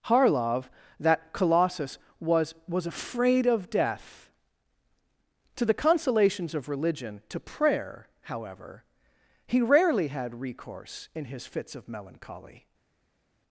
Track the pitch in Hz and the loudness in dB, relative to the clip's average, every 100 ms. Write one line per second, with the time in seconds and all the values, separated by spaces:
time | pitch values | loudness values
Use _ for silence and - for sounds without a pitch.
0 | - 247 254 139 117 123 - - - _ | 4 4 6 4 2 -2 -4 -20 -20 _
1 | 156 160 - - 175 165 180 - 139 - | 2 2 -2 -2 4 4 4 0 -8 -8
2 | _ _ 160 165 156 - - 175 165 - | _ _ 2 2 2 -6 -6 -4 -4 -10
3 | - 240 247 254 240 226 180 190 131 107 | -8 0 2 4 2 0 0 0 0 -2
4 | - - - _ _ _ _ _ _ _ | -12 -20 -20 _ _ _ _ _ _ _
5 | _ _ _ _ _ - 220 208 302 339 | _ _ _ _ _ -2 0 2 4 4
6 | - 220 202 - 170 156 135 139 165 156 | 4 4 4 4 -4 -6 -4 -2 -2 -2
7 | 117 104 _ - - - 302 170 95 101 | -8 -10 _ -10 -10 0 0 0 -4 -14
8 | - _ - 123 104 95 92 104 _ _ | -20 _ -10 -8 -8 -14 -16 -18 _ _
9 | _ _ _ _ _ 247 233 285 370 240 | _ _ _ _ _ 0 4 4 4 2
10 | 147 139 123 120 127 123 - 92 101 - | -2 -4 -8 -8 -10 -10 -12 -14 -14 -18
11 | - 160 127 127 - 165 120 131 110 110 | -14 -12 -10 -12 -8 -10 -8 -14 -12 -12
12 | 95 98 - 87 - - _ _ _ _ | -12 -18 -14 -14 -16 -20 _ _ _ _
13 | _ _ _ _ _ | _ _ _ _ _